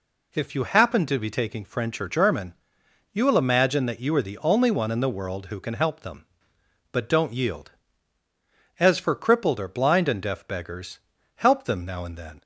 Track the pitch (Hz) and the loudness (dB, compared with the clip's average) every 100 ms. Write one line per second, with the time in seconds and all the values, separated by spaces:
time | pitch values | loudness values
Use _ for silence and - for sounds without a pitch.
0 | _ _ _ - 139 139 117 202 233 220 | _ _ _ -8 -4 -4 0 4 4 2
1 | 165 135 107 - 110 110 101 - 113 - | 0 0 -2 -2 -4 -4 -8 -4 -4 -4
2 | 90 156 202 135 90 - _ _ _ _ | -4 2 2 2 -4 -14 _ _ _ _
3 | _ 196 269 214 127 123 131 143 123 113 | _ 0 2 2 4 4 4 2 -2 -4
4 | 131 160 98 101 151 220 247 165 110 113 | -2 0 -2 -4 0 2 2 2 0 0
5 | 131 98 95 95 92 101 120 113 160 151 | -2 -2 -6 -6 -8 -8 -8 -2 -4 -4
6 | 90 69 _ _ _ _ _ _ _ 127 | -14 -14 _ _ _ _ _ _ _ -6
7 | 110 160 160 120 120 76 - _ _ _ | 2 0 2 -2 -4 -4 -14 _ _ _
8 | _ _ _ _ _ _ _ _ 180 170 | _ _ _ _ _ _ _ _ 4 4
9 | - 139 - 233 208 117 92 123 131 180 | -2 -2 2 2 2 -2 -4 0 2 2
10 | 151 107 101 95 - 92 85 87 92 - | 2 -2 -2 -6 -6 -8 -8 -12 -12 -18
11 | _ _ _ _ 247 277 - 95 87 90 | _ _ _ _ 2 2 0 -4 -4 -8
12 | 87 85 80 73 | -8 -10 -14 -16